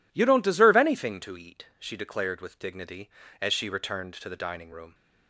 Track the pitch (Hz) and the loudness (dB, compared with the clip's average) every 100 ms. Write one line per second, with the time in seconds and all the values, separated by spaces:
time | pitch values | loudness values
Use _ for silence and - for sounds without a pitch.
0 | _ 151 226 262 202 175 220 208 302 277 | _ 0 4 4 4 6 8 8 4 0
1 | 120 95 - 90 85 - - _ - 101 | -4 -6 -12 -14 -16 -20 -20 _ -14 -10
2 | 101 107 95 90 90 _ 95 92 87 92 | -8 -4 -4 -4 -10 _ -10 -10 -14 -14
3 | 104 _ - _ 101 - 107 95 - 98 | -16 _ -20 _ -4 -2 -2 -6 -4 -8
4 | 92 - - 90 87 87 82 82 82 _ | -8 -12 -14 -8 -8 -8 -14 -18 -18 _
5 | _ _ | _ _